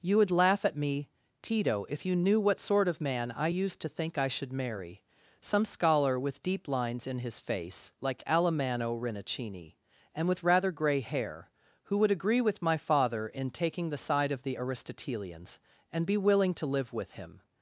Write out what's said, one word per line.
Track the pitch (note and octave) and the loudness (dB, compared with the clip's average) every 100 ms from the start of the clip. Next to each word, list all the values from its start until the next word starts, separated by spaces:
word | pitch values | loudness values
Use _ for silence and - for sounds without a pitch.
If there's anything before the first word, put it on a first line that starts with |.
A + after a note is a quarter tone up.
You | E3+ G#3 | 2 4
would | G3 | 4
laugh | F3 F#3 G3+ | 6 4 4
at | G3 | 0
me, | D3+ D3 C#3 D3 _ _ _ | 0 -2 -2 -6 _ _ _
Tito, | - A3+ D3+ G#2 G2 | -4 0 2 0 -2
if | D3+ F#3 | -6 -2
you | |
knew | F3+ F#3 G#3+ | 2 4 4
what | G3+ G3 | 2 0
sort | - G3+ F#3 | 0 2 2
of | E3 | 0
man | D3 B2+ A#2+ | -2 0 -2
I | A#2+ D#3+ | -2 -2
used | F3 F#3+ - | 0 -2 -4
to | D#3 | -8
think | - D#3+ D3+ | -4 -4 -2
I | C3+ | -2
should | - C3 | -2 -6
marry, | C3 B2+ G#2+ F2 F2+ _ _ _ _ | -4 -4 -6 -8 -14 _ _ _ _
some | - G#3 A3 | -2 0 0
scholar | - E3 D3+ C#3 B2+ | 0 4 4 4 2
with | C#3 - | -2 -4
deep | F#3 F#3+ - | -4 -4 -2
lines | C3+ A#2+ A#2+ B2+ | -2 -2 -4 -6
in | B2+ | -4
his | A#2+ - | -6 -8
face, | - G#2 F2 - - _ | -4 -4 -4 -12 -20 _
like | C3+ B2+ | -6 -6
Alamanno | - D#3+ F3 D#3+ C3 B2 A#2 A#2 | 0 2 2 2 0 0 -2 -2
Rinuccini, | A#2 G#2 - - A2+ F#2+ D#2+ _ _ _ _ - | -4 -6 -8 -8 -6 -8 -14 _ _ _ _ -4
and | E3+ | -2
with | F3+ | 2
rather | E3+ F3+ F#3 | 4 4 2
grey | D3 D3+ C#3+ | 0 2 2
hair, | A#2 C#3+ G#2 D#2 - _ _ _ | 0 -2 -2 -6 -16 _ _ _
who | _ G3+ | _ 0
would | G#3 | 2
agree | F#3 G3 B3 | 2 2 2
with | A3+ G3+ | 2 0
my | E3+ D#3+ | 0 0
father | - D3 B2 A2+ A2 | 2 4 4 0 -4
in | - C3 | -4 -6
taking | - E3+ - E3+ | -2 -2 -2 -4
the | D3 | -6
side | - C#3+ C#3+ | -2 0 0
of | C3+ | -2
the | C3+ B2 | -4 -4
Aristotelians, | B2+ B2+ - - - A2+ F#2+ E2 F#2+ - _ _ _ | -4 -6 -8 -10 -6 -6 -6 -10 -16 -18 _ _ _
and | E3 E3 | -4 0
be | G#3 | 2
willing | G3 G3+ F#3 | 4 4 2
to | F3 D3 | 0 0
live | C#3 B2 | 0 -2
with | A#2 F#2 | -4 -6
him. | - E2+ F2 _ _ | -10 -14 -16 _ _